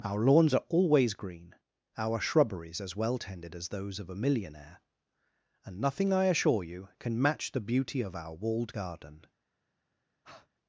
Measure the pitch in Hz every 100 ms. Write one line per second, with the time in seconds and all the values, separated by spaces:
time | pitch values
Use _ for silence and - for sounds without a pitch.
0 | 101 104 123 147 160 131 - 170 180 147
1 | 123 - 95 85 85 - _ _ _ -
2 | 110 113 - 160 123 92 82 82 95 95
3 | 110 127 - 92 85 87 90 98 101 98
4 | 90 92 131 135 78 73 73 87 _ _
5 | _ _ _ _ _ _ - 92 135 -
6 | 196 190 190 165 165 113 85 90 98 _
7 | 120 117 143 151 - 131 104 123 131 135
8 | 104 87 80 82 110 113 117 107 90 82
9 | 76 78 - _ _ _ _ _ _ _
10 | _ _ - - _ _